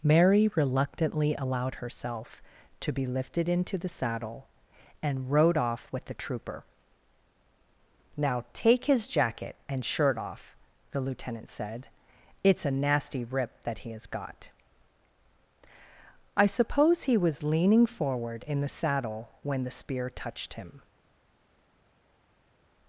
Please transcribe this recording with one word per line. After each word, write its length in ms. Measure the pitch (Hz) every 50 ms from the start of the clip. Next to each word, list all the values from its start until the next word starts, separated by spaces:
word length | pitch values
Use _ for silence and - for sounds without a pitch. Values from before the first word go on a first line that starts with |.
| -
Mary 460 | 147 151 165 175 185 202 208 214 214 -
reluctantly 800 | 165 143 135 127 135 139 - - - 165 151 - 151 151 151 147
allowed 400 | - 139 127 131 123 127 131 127
herself 680 | - 123 120 - - - 123 117 113 113 - - - - - - - - _ - _
to 120 | - -
be 140 | 127 139 135
lifted 420 | 127 123 131 131 - - 170 165
into 300 | 170 175 175 180 - -
the 120 | 175 - 175
saddle, 580 | - - - 117 117 113 117 110 117 127 - _ _ _ _ _ _ - - - - _ -
and 280 | 143 139 131 131 127
rode 260 | 143 151 156 170 170
off 300 | 156 123 120 117 - - -
with 140 | - 127 -
the 80 | - -
trooper. 500 | - - - 131 117 _ - - 73 - _ _ _ _ _ _ _ _ _ _ _ _ _ _ _ _ _ _ _ _ _ _ _ _ _ _ _ _ _ -
"Now 280 | 147 147 139 127 123 - _ _
take 320 | - - 226 247 247 -
his 220 | - 277 233 202
jacket 480 | - - 160 127 113 - - - - - _ _ -
and 160 | 139 131 -
shirt 320 | - - - 151 139 123
off," 400 | 110 104 98 87 - - - - _ _ _ _ _ _ _
the 120 | - 139
lieutenant 480 | 131 135 127 - - 127 117 113 101 -
said, 400 | - - 110 104 113 120 131 - _ _ _ _ _ - _ _ - _ -
"it's 220 | 196 185 - -
a 60 | 143
nasty 520 | 135 135 139 143 147 147 - - - 127 120
rip 400 | 117 127 135 127 - _ _ _
that 160 | 120 113 -
he 120 | - 117
has 140 | 113 110 -
got. 420 | - - 104 95 - - _ - - _ _ _ _ _ _ _ _ _ _ _ _ _ _ _ _ _ _ _ _ _ _ - - - - - - - - - - - - _ _ _
I 120 | - 208
suppose 560 | 202 - - 226 - - 285 294 330 349 - -
he 140 | - 247
was 260 | 208 175 170 147 - 147
leaning 420 | 151 156 160 175 196 214 233 240
forward 580 | - - - 156 139 131 123 117 117 117 113 -
in 160 | 147 147 143
the 80 | 143 139
saddle 600 | - - - 151 139 139 123 110 107 110 113 - - _ -
when 200 | 143 139 131 127
the 80 | 123
spear 380 | - - - - 135 127 123 127
touched 460 | - - - 120 - - - - -
him. 260 | - 95 85 - - _ _ _ _ _ _ _ _ _ _ _ _ _ _ _ _ _ _ _ _ _ _ _ _ _ _ _ _ _ _ _ _ _ _ _ _ _ _ _ _ _